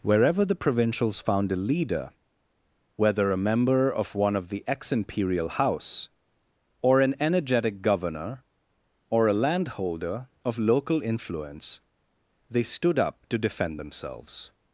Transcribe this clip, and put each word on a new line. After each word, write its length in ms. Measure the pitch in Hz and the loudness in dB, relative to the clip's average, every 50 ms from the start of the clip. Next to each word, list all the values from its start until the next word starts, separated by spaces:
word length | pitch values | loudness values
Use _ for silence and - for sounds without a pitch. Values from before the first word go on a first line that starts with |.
Wherever 440 | - 101 104 107 117 147 170 196 202 | 2 2 4 4 4 4 4 2 0
the 100 | 180 190 | 0 -2
provincials 640 | - - 151 123 120 117 117 113 - 123 110 101 - | 0 0 0 2 2 2 0 2 0 0 0 0 -2
found 320 | - - 101 98 101 92 | 0 0 2 2 2 0
a 40 | 95 | 0
leader, 540 | 90 95 110 147 175 165 117 90 76 64 67 _ _ _ _ _ _ _ _ _ _ _ _ _ _ _ _ _ | -2 0 -2 0 -2 -2 -2 -4 -4 -6 -8 _ _ _ _ _ _ _ _ _ _ _ _ _ _ _ _ _
whether 360 | - 107 107 101 107 101 98 | 2 2 2 4 4 2 2
a 60 | 95 | 2
member 540 | 92 98 104 110 117 123 127 131 131 131 135 | 0 0 0 2 2 2 2 4 2 2 2
of 240 | - - 104 - - | 0 -2 -4 -4 -2
one 200 | 101 104 101 104 | 0 0 2 2
of 140 | 98 90 87 | 0 -4 -4
the 140 | 101 - - | -8 -6 -4
ex 240 | - 139 - - - | -4 -4 -4 -2 -2
imperial 580 | 135 113 98 - - 107 98 92 92 85 82 80 | -2 -2 -2 -4 -4 -2 0 0 0 0 -2 -2
house, 600 | - - 139 127 87 - - - - - - - _ _ _ _ _ _ _ _ _ _ _ _ _ _ | -2 0 0 0 0 -2 -4 -6 -6 -8 -8 -12 _ _ _ _ _ _ _ _ _ _ _ _ _ _
or 200 | - 127 131 135 | 2 4 6 6
an 140 | 135 135 135 - | 4 4 2 0
energetic 600 | 147 156 175 180 143 127 127 117 113 113 104 98 | 0 0 0 0 0 2 0 2 2 0 -4 0
governor, 640 | 92 110 101 87 87 85 80 78 80 101 131 131 _ _ _ _ _ _ _ _ _ _ _ _ _ _ | 2 2 2 2 0 -4 -4 -4 -6 -8 -8 -10 _ _ _ _ _ _ _ _ _ _ _ _ _ _
or 160 | 117 113 113 | 2 4 4
a 60 | 107 101 | 4 4
landholder 920 | 104 123 143 170 185 180 135 - - 95 90 82 82 82 85 95 117 131 _ _ _ _ | 2 2 2 0 0 -2 -4 -4 -4 -4 -4 -4 -4 -4 -6 -6 -6 -10 _ _ _ _
of 140 | 123 113 | -4 -2
local 440 | 117 110 107 117 139 139 - 165 156 | 0 4 4 4 4 2 0 -2 -2
influence, 800 | - 113 113 113 - - 87 78 76 73 71 73 - - - - _ _ _ _ _ _ _ _ _ _ _ _ _ _ | 0 -2 -4 -4 -4 -6 -6 -6 -6 -8 -10 -8 -6 -8 -8 -8 _ _ _ _ _ _ _ _ _ _ _ _ _ _
they 140 | 117 123 117 | -2 -2 0
stood 340 | - - - - 175 170 | 0 -2 0 0 2 2
up 300 | 131 101 78 - _ _ _ | 2 0 0 -2 _ _ _
to 80 | - | -2
defend 420 | 110 107 107 - - 95 82 78 | -2 -2 -2 -2 -2 -4 -4 -4
themselves. 760 | 76 76 73 - - - 71 64 57 60 - - - - - _ _ _ _ | -8 -10 -8 -8 -8 -8 -8 -12 -12 -12 -12 -12 -12 -12 -14 _ _ _ _